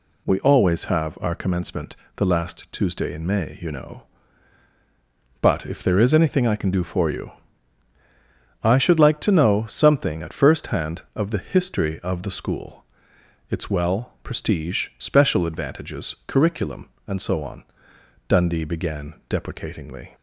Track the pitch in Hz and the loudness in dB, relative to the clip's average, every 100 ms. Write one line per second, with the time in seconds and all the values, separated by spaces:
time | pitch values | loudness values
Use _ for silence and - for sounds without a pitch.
0 | _ _ - 95 139 139 95 85 - 87 | _ _ -2 2 4 6 4 2 0 0
1 | 78 - 87 87 92 87 87 - - - | -2 -4 -4 -2 -2 -2 -4 -8 -10 -16
2 | _ - 95 87 85 - - - 92 - | _ -2 0 2 -2 -10 -16 -2 -2 -2
3 | 78 80 82 101 76 - 85 69 - - | -6 -4 -2 -2 -2 -6 -8 -8 -10 -16
4 | _ _ _ _ _ _ _ _ _ _ | _ _ _ _ _ _ _ _ _ _
5 | _ _ _ _ 107 76 - 90 - 90 | _ _ _ _ 2 2 -6 -4 2 4
6 | 123 156 160 131 120 104 98 92 85 98 | 4 4 4 2 0 0 0 0 -2 0
7 | 82 64 50 - _ _ _ _ _ _ | 0 -2 -10 -16 _ _ _ _ _ _
8 | _ _ _ _ _ _ 113 131 - 160 | _ _ _ _ _ _ 2 4 4 6
9 | 151 147 - 185 120 104 113 - 151 147 | 4 4 2 4 4 2 -2 2 4 4
10 | 87 78 78 - 139 160 - 87 78 82 | -4 -6 -10 4 4 4 0 -2 -2 -6
11 | - - 101 104 - 185 - - 78 80 | -10 -6 -4 -4 0 -2 0 -2 -2 -2
12 | 92 90 95 - - 85 - - _ _ | -6 -4 -4 -6 -4 -4 -6 -16 _ _
13 | _ _ _ _ _ - - 92 87 98 | _ _ _ _ _ -8 -2 0 2 -2
14 | 123 _ - - - 90 80 - - _ | -4 _ -10 -4 0 0 -2 -4 -6 _
15 | - 135 139 101 82 80 71 - 71 73 | 2 4 4 2 0 -2 -8 -8 -12 -10
16 | - - - 135 165 - 80 55 - _ | -10 -12 -2 2 2 0 -6 -6 -14 _
17 | - 95 - 85 69 55 - _ _ _ | -8 -6 -2 -4 -4 -12 -20 _ _ _
18 | _ _ _ 95 87 82 78 82 82 76 | _ _ _ 2 4 0 -2 -4 -4 -6
19 | 73 - _ 87 - - 80 - 73 64 | -12 -16 _ -4 -4 -10 -10 -10 -14 -14
20 | - _ | -16 _